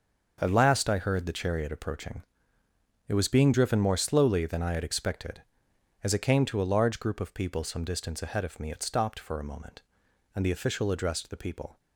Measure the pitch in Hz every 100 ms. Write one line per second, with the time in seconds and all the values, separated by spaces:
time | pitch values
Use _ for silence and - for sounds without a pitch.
0 | _ _ _ - 95 101 135 135 - 98
1 | 101 95 87 - 90 82 76 78 - 76
2 | - 82 - _ _ _ _ _ _ _
3 | - 101 98 127 139 123 127 110 98 92
4 | - 147 139 92 82 85 87 82 80 -
5 | 98 80 - - - _ _ _ _ _
6 | 101 101 - 135 131 107 92 101 117 107
7 | 110 - 92 - 92 82 82 87 85 87
8 | - 80 - 107 95 - 78 78 - 123
9 | 110 - - 78 73 71 - - _ _
10 | _ _ _ 101 92 85 - - 104 92
11 | 90 82 - - 90 82 - - _